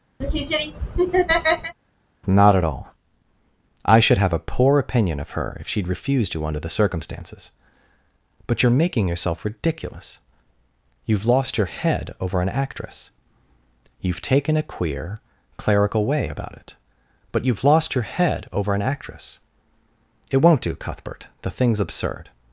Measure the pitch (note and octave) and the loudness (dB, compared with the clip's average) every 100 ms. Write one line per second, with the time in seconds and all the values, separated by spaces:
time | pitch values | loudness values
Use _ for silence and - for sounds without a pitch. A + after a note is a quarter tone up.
0 | _ _ C#4 D4+ C#4 D#4 D4+ - - - | _ _ -2 -2 0 -2 -4 -8 -6 -2
1 | F4+ F4+ F4 E4 D#4+ E4+ E4 - _ _ | 2 2 2 2 2 0 -4 -16 _ _
2 | _ _ - G2 G2+ F#2+ E2 C#2 - _ | _ _ 2 6 8 6 2 -4 -12 _
3 | _ _ _ _ _ _ _ _ - A2+ | _ _ _ _ _ _ _ _ 4 4
4 | - G2 F#2+ E2 - - C3 C#3+ C3 B2 | 6 4 4 0 -2 2 4 2 2 0
5 | G2 D2 C#2+ - A1+ - - G#2+ F2+ F2+ | 0 -2 -6 -4 -6 -6 -4 -4 -2 -4
6 | - C#3 G#2 D#2+ D#2 D2+ D#2+ - G#2 E2 | 0 0 0 -2 -4 -4 -4 0 0 0
7 | - D#2 E2+ - - _ _ _ _ _ | -6 -10 -12 -14 -16 _ _ _ _ _
8 | _ _ _ _ - A#2 A#2+ B2+ F3 - | _ _ _ _ -4 0 4 4 2 2
9 | F#2 E2+ F2+ E2 G#2+ A2 E3 - - D#2+ | 0 0 -2 -2 -6 -2 -4 -2 -10 -10
10 | - - _ _ _ _ _ _ _ _ | -14 -16 _ _ _ _ _ _ _ _
11 | - G#2 A2 B2+ B2+ - F#2+ - E3+ F#2 | -2 0 2 2 0 -2 -2 -2 -2 0
12 | D2 - F#2 F#2 F2+ C3 C3+ - - - | -4 -6 -2 0 0 -2 -6 -8 -10 -10
13 | - _ _ _ _ _ _ _ _ _ | -14 _ _ _ _ _ _ _ _ _
14 | F2+ F2 - C3+ D3 D#3 - - E2+ C2+ | -4 -2 2 2 2 -2 -2 -4 -4 -4
15 | D#2 G#2+ _ _ _ - - G2+ G2+ A2 | -6 -10 _ _ _ -6 0 2 2 2
16 | G#2+ D3 D#2 - - - - - _ _ | 0 0 -2 -6 -10 -14 -20 -20 _ _
17 | _ _ _ A#2 C3 A2+ C#3+ D#3+ - B2+ | _ _ _ -2 0 2 4 4 2 -2
18 | A2 - F3 D#2+ - G2+ G2+ G2+ G#2 C#3+ | -4 0 0 0 -4 -4 0 0 0 -4
19 | - D2+ - - _ _ _ _ _ _ | -10 -12 -14 -14 _ _ _ _ _ _
20 | _ _ _ C3+ E3 D3 E2+ D2 - C#2+ | _ _ _ 4 6 4 0 -6 -8 -8
21 | - - - _ F#2+ - B2+ G#2+ F#2 - | -12 -14 -18 _ -8 0 0 2 0 -2
22 | D2+ - - _ _ | -4 -6 -14 _ _